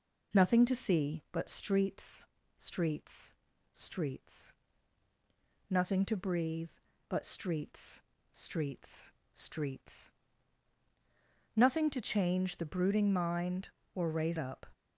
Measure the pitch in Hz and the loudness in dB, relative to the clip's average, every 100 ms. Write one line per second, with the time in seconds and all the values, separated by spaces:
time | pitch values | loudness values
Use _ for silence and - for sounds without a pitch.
0 | _ _ _ 196 185 233 240 254 - 170 | _ _ _ 4 6 6 6 4 2 2
1 | 143 156 _ 170 - - - 196 196 - | 2 -4 _ -4 -4 -6 2 2 2 -2
2 | - - - _ _ _ - - 165 151 | -14 -14 -18 _ _ _ -10 -2 -2 -2
3 | - - - _ _ _ _ - - - | -8 -16 -16 _ _ _ _ -14 -10 -4
4 | 147 131 - - - _ _ _ _ _ | -4 -4 -12 -16 -16 _ _ _ _ _
5 | _ _ _ _ _ _ _ 185 180 190 | _ _ _ _ _ _ _ 0 2 0
6 | 196 196 190 175 160 165 165 - _ _ | 2 0 0 0 0 -4 -8 -12 _ _
7 | _ 175 - - 185 160 139 - - - | _ -4 -2 -6 -2 -2 -4 -10 -12 -14
8 | _ _ _ - - 170 143 - - - | _ _ _ -12 -6 -2 -2 -6 -12 -14
9 | - _ _ - - - 143 131 - - | -16 _ _ -14 -10 -4 -4 -4 -12 -14
10 | - _ _ _ _ _ _ _ _ _ | -16 _ _ _ _ _ _ _ _ _
11 | _ _ _ _ _ 220 254 320 311 254 | _ _ _ _ _ 6 6 6 0 0
12 | - 208 180 185 185 - 156 185 185 208 | -2 2 2 2 0 -4 -4 0 2 4
13 | 202 190 170 175 180 180 - _ _ - | 2 2 2 0 -2 -4 -6 _ _ -4
14 | 170 156 160 170 131 131 - - _ | -2 0 0 -2 -4 -8 -14 -20 _